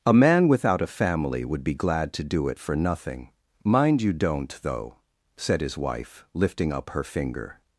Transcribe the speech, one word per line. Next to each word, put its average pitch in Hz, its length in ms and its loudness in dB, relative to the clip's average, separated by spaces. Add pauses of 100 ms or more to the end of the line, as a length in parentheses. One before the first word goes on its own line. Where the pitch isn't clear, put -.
A 117 100 6
man 165 340 8
without 120 340 2
a 80 60 -2
family 73 580 -2
would 69 180 -6
be 73 120 -2
glad 80 380 -2
to 82 100 -8
do 76 240 -2
it - 120 -6
for - 160 -6
nothing." 76 560 -4 (340)
"Mind 139 360 2
you 104 140 0
don't, 73 480 -4
though," 60 340 -8 (400)
said 85 240 -2
his 69 160 -6
wife, 64 560 -8
lifting 87 400 0
up 67 180 -8
her 71 140 -6
finger. 62 560 -8 (180)